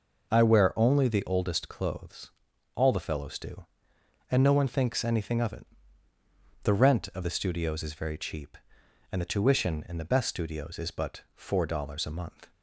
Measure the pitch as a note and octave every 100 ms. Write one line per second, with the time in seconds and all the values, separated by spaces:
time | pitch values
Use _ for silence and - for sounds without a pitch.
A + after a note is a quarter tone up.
0 | _ _ _ A2+ A2+ A2 F#2+ - A#2 C#3+
1 | C3 G#2+ - F#2 F2+ E2+ - - F#2 -
2 | - - - _ _ _ _ - C3 G2
3 | - D2+ D2 - - D#2 - _ _ _
4 | _ _ _ C3 C3+ C#3+ C3+ - B2+ -
5 | A#2 A#2 - A#2 A2+ - - - - -
6 | _ _ _ _ - - - G2+ C3+ B2
7 | - F#2 E2+ - F#2+ E2+ D#2+ D#2 D#2 -
8 | D#2+ D#2 - D#2+ C#2 - _ - _ _
9 | _ F#2+ F2 G#2 A2+ C3+ F2 D#2 - E2
10 | D#2+ C3 - - D#2+ D2+ D2+ - E2 -
11 | D2+ - _ _ - F#2+ D#2+ D#2 C#2+ C#2+
12 | - D#2+ E2+ _ - _